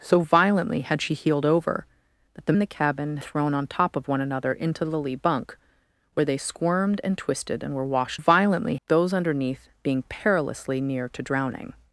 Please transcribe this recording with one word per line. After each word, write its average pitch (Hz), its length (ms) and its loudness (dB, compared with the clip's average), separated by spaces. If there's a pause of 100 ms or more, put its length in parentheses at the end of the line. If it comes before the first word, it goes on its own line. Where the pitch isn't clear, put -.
So 180 200 4
violently 170 600 2
had 151 220 -2
she - 120 -4
heeled 147 320 0
over, 160 400 0 (480)
that - 120 -12
the 156 60 2
in 175 80 4
the 208 80 2
cabin 147 540 -2
thrown 147 340 -2
on 139 140 -2
top - 280 0
of 139 120 -4
one 135 120 0
another 135 320 -2
into 160 320 -2
the 156 140 -2
lee 139 180 -4
bunk, 143 400 -2 (580)
where 151 120 2
they 139 100 0
squirmed 185 680 0
and 196 120 0
twisted - 460 -4
and 143 120 -6
were 135 120 -4
washed 135 360 -2
violently, 175 600 4 (120)
those 175 260 4
underneath 143 560 -2 (140)
being 131 200 0
perilously 143 800 -2
near 131 280 -4
to - 140 -10
drowning. 135 500 -4 (200)